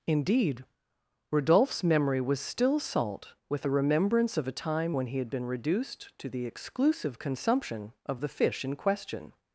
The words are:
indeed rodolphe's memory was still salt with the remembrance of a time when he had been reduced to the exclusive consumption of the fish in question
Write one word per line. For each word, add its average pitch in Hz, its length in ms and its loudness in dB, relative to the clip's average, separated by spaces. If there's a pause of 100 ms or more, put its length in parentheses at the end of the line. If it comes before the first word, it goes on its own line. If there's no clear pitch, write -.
indeed 151 580 2 (640)
rodolphe's 160 540 4
memory 147 380 4
was 131 180 0
still 269 400 0
salt - 560 -4 (140)
with 143 140 -2
the 147 80 -2
remembrance 165 680 2
of 127 100 -2
a 131 100 -6
time 160 380 -2
when 127 140 -2
he 127 100 -4
had 127 120 -2
been 123 160 -4
reduced 135 760 -4
to 139 100 -8
the 123 160 -4
exclusive 247 760 0
consumption 131 760 -2 (120)
of 127 160 -4
the 139 80 -2
fish - 360 0
in 135 120 -2
question 110 560 -4 (220)